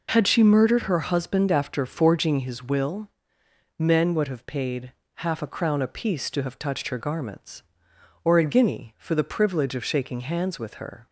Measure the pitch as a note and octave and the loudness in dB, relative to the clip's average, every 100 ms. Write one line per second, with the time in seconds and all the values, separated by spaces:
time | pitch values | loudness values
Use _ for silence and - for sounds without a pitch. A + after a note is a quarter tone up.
0 | - A3+ G3 - G#3+ G#3+ A3 A#3+ G3 E3+ | 0 0 2 4 6 6 4 2 0 -2
1 | D3 F3 E3+ F#3+ G3 D#3 C3+ - B2+ - | 0 -2 0 0 2 0 0 -4 -4 2
2 | E3 E3 E3 C#3+ B2+ A#2 B2 C#3 C#3 G3 | 4 4 2 0 -4 -10 -4 -2 -2 -6
3 | G#3+ _ _ _ _ _ _ - D#3+ D#3+ | -12 _ _ _ _ _ _ -2 2 4
4 | F3 E3 C#3 B2+ - D3 B2+ B2 B2+ _ | 2 0 -2 -6 -8 -4 -4 -6 -10 _
5 | _ - E3+ D#3 C#3+ - E3 D3 B2+ - | _ -8 -6 -4 -6 -4 -2 0 -4 -4
6 | A3+ D3+ - - C3 - C#3+ C3+ - B2 | -4 -4 -4 -4 -6 -6 -6 -6 -6 -6
7 | D3 D#3+ A#2+ G2 - - _ _ _ _ | -4 -4 -6 -10 -18 -20 _ _ _ _
8 | _ _ E3 E3+ D#3 A#3 A3+ A2+ A2+ _ | _ _ 2 4 4 4 4 0 -12 _
9 | - D#3 D3+ - G#3+ F3 C3+ B2+ - C#3+ | -2 0 0 0 0 2 -2 -4 -2 -2
10 | B2+ B2 B2 E3+ F#3 F3 A2 - G2+ - | -2 -8 -4 -2 -4 -4 -10 -10 -12 -14
11 | A#2 | -20